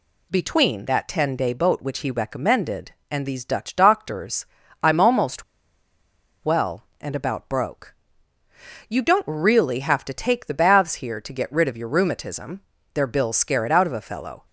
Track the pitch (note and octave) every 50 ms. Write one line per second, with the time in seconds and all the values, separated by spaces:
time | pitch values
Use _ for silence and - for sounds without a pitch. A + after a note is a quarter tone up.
0 | _ _ _ _ _ _ E3 F#3 - - - - C#4 F3 A#2 G2 G2+ - C3 A2
1 | - - - - D3 C#3 C3 B2+ C3+ B2 B2 B2+ E3 F#3 - - - C3+ C3 -
2 | - C#3 A#2+ A#2 A2 - - A#2+ C3+ G3 B3+ A#3+ E3+ A#2+ G2+ F2 F2 - _ _
3 | _ _ D3+ C#3+ C#3 C#3 C3+ B2+ - - B2+ G2+ - - - - F#3 G#3 A3 -
4 | _ - A#2 F#2 F2 A2 - - - _ _ _ _ _ - _ - D#3+ D#3 D#3+
5 | F#3 A#3 B3+ A#3+ E3 B2+ - - - _ _ _ _ _ _ _ _ _ _ _
6 | _ _ _ _ _ _ _ _ _ D#3 D#3+ D#3+ A#2 F#2 E2+ G#2+ _ _ _ _
7 | - D3 C3+ C#3 - C3 A2+ - _ _ C3+ C3 A#2 F2 - _ - - _ _
8 | _ _ _ _ _ _ _ _ _ _ _ - - - - - - _ G#3+ B3+
9 | A3+ D#4+ F4 G4+ - - D#3 D3+ D#3+ G#3 A#3+ F#3+ E3+ C3 B2 B2+ C#3 D3+ D3 C3+
10 | - C#3+ C3+ - - B3 B3 A#3+ - - C#3 C#3 E3 F3+ G3+ G3 F#3 E3 - -
11 | - A#2 A2+ G#2+ _ - C3+ C3 A#2+ - C#3+ D#3+ E3 C#3 A#2 A2+ A#2 A2+ C3 E3+
12 | G3 F3 B2 - - G2 E2+ - F#2+ A#2+ F3 G3 _ _ _ _ _ _ _ D3+
13 | C#3 B2 G#2+ C#3+ B2+ A2+ A2+ - - - C#3 B2 A2 A#2+ D3+ F3 F#3 E3+ C3 A2
14 | - - G2+ D#2+ D#2+ E2 B1+ - _ _